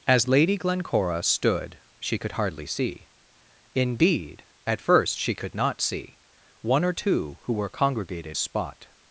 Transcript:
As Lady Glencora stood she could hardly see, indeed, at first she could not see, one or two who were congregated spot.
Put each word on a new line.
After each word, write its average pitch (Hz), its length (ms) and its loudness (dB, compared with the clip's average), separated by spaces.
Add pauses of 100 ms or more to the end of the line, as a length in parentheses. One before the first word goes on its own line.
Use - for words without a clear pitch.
As 131 200 4
Lady 151 300 4
Glencora 113 640 0
stood 82 540 0 (220)
she - 180 -4
could - 160 -4
hardly 92 320 -2
see, - 440 -4 (680)
indeed, 123 680 0 (220)
at 113 160 -2
first - 380 2
she - 160 -2
could 98 200 -6
not 120 280 -2
see, - 360 -6 (440)
one 131 220 2
or 180 80 0
two 104 500 0
who 123 100 -4
were 104 180 0
congregated 92 680 -2
spot. - 500 -4 (240)